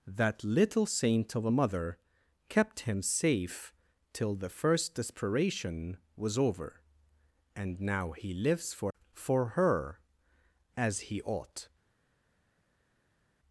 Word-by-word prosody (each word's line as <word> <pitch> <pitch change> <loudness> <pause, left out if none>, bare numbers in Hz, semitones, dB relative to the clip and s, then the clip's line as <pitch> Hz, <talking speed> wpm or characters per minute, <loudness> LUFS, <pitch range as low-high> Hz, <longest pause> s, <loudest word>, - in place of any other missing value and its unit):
That 110 +2 0
little 210 - +4
saint 115 - +2
of 115 -2 -1
a 115 - +3
mother 95 -10 +1 0.5
kept 215 0 +2
him 100 -5 -2
safe 90 - +1 0.4
till 105 -3 -1
the 95 -2 -6
first 165 - +2
desperation 100 - -2 0.2
was 110 +2 -3
over, 110 - 0 0.7
and 95 -2 -6
now 95 -4 -1
he 95 +2 -8
lives 165 - +1
for 100 -2 -4 0.2
for 130 -2 +1
her, 80 - +3 0.8
as 110 -3 -1
he 100 - -4
ought. - - -7
110 Hz, 110 wpm, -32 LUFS, 95-140 Hz, 0.8 s, little